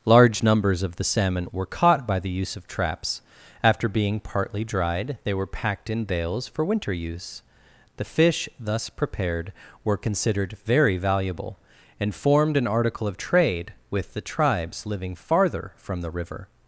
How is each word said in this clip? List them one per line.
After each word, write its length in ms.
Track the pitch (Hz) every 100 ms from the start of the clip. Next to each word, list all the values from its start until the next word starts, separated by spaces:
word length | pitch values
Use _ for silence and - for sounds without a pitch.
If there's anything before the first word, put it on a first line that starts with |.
Large 360 | - 117 120 107
numbers 400 | 113 110 98 90
of 140 | 90
the 80 | -
salmon 440 | - - 95 90 87
were 160 | 92 92
caught 400 | - 175 147 117
by 120 | 95
the 100 | 95
use 260 | 92 95
of 100 | 98
traps. 560 | - - 85 82 - - _ - - -
After 280 | 113 110 113
being 320 | 107 104 107
partly 420 | - 101 98 104
dried 540 | 110 98 85 87 123 135
they 80 | -
were 140 | 98 95
packed 420 | - 110 98 -
in 160 | 110
bales 420 | 101 87 82 104 -
for 160 | -
winter 300 | 160 214 -
use. 500 | 90 82 85 - - _ _ _ _ _ -
The 80 |
fish 420 | 107 - 170 - - -
thus 320 | 107 113 -
prepared 600 | - 147 - 90 85 90 - - -
were 140 | 110 101
considered 580 | 110 98 120 101 92 -
very 320 | - 131 131 92
valuable 600 | 98 98 95 87 98 98 _ - - _
and 160 | 104
formed 400 | - 143 147 156
an 120 | 143 117
article 420 | 113 117 - 107
of 80 | 92
trade 560 | - 180 147 85 - - _
with 220 | 101 -
the 80 | 104
tribes 640 | - - 147 101 82 -
living 300 | 104 101 92
farther 580 | 90 - 170 190 98 - -
from 200 | - 90
the 100 | 85
river. 380 | 85 85 - - _